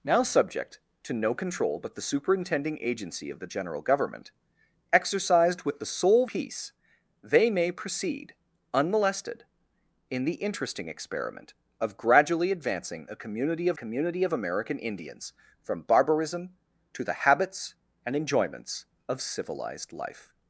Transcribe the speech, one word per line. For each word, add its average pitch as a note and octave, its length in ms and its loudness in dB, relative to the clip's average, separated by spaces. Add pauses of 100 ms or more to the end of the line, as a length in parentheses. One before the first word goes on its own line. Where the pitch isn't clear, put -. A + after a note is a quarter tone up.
Now F#3 200 4
subject - 560 0 (240)
to - 100 -6
no A2 220 0
control F#2+ 440 -2
but G#2+ 160 -10
the - 60 -10
superintending D#3 800 0
agency G2 480 -4
of C#2 100 -10
the F2+ 80 -10
General F2 340 -4
Government, A2+ 500 0 (600)
exercised F3+ 720 4
with - 160 -2
the A2 60 -8
sole A3 400 4
peace, - 480 -8 (500)
they D#3 260 4
may F3+ 220 0
proceed - 640 -8 (380)
unmolested F#3+ 720 0 (680)
in B2+ 140 -2
the E3 100 0
interesting C#3 520 -6
experiment C2 680 -8 (260)
of A2 160 -4
gradually D3+ 540 6
advancing F#2+ 580 -6
a G#2+ 60 -10
community D3+ 520 -4
of E3+ 120 0
community D3+ 500 -4
of F3 120 0
American A2 440 -2
Indians E2+ 560 -10 (300)
from F2 200 -6
barbarism D#3 680 2 (420)
to B2+ 100 -6
the F2+ 100 -4
habits - 600 2 (300)
and B2 100 -2
enjoyments G#2+ 680 -2 (220)
of - 140 -4
civilized C#2 720 -8
life. - 400 -12 (160)